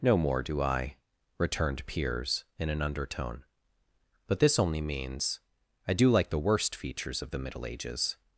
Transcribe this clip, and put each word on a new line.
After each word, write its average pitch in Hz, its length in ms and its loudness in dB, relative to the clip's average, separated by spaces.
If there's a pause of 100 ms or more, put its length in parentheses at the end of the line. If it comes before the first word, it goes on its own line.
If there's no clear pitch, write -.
"No 123 160 6
more 69 240 4
do 73 200 -2
I," 65 360 0 (400)
returned 76 500 0
Piers, 65 580 -4 (120)
in 80 120 -2
an 76 120 -2
undertone. 69 640 -4 (800)
"But 98 120 0
this 147 200 4
only 80 220 2
means, 67 580 -4 (480)
I 95 60 0
do 123 180 6
like 98 180 4
the 78 100 0
worst 101 360 0
features - 480 -8
of 67 80 -10
the 67 80 -4
Middle 64 260 -8
ages. - 520 -6 (200)